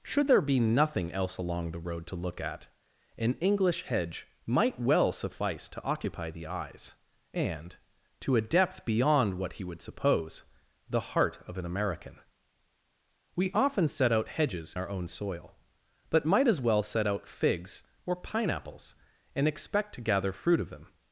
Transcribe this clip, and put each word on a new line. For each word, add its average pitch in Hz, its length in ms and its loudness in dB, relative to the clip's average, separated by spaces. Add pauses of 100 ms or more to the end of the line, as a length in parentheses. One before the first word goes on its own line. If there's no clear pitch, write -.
Should 285 240 2
there 247 140 8
be 139 180 2
nothing 113 520 2
else 95 260 -2
along 87 340 -2
the 85 80 -6
road 85 280 -6
to - 80 -6
look 87 260 -4
at, 78 260 -6 (500)
an 117 180 0
English 190 500 2
hedge 92 420 -4 (180)
might 175 340 0
well 127 320 4
suffice 92 580 -4
to - 140 -10
occupy 95 480 -4
the 82 160 -10
eyes, 85 480 -8 (380)
and, 87 420 -4 (440)
to 131 160 2
a 113 60 6
depth 175 420 2
beyond 117 540 2
what 90 160 -4
he - 100 -8
would 87 180 -8
suppose, 90 600 0 (460)
the 117 220 -2
heart 120 360 0
of 92 100 -8
an 87 80 -6
American. 92 540 -4 (1160)
We 190 180 0
often 220 340 2
set 123 240 4
out 113 160 2
hedges 98 480 -4
our 90 140 -4
own 92 180 -2
soil, 92 480 -4 (540)
but 160 160 2
might 226 220 4
as 170 120 2
well 110 240 4
set 107 240 0
out 101 200 -2
figs 87 560 -2 (220)
or 180 100 0
pineapples 156 800 -4 (380)
and 139 140 2
expect 202 460 -2
to 127 80 -12
gather 98 300 2
fruit 165 280 2
of 85 100 -4
them. 78 220 -14 (200)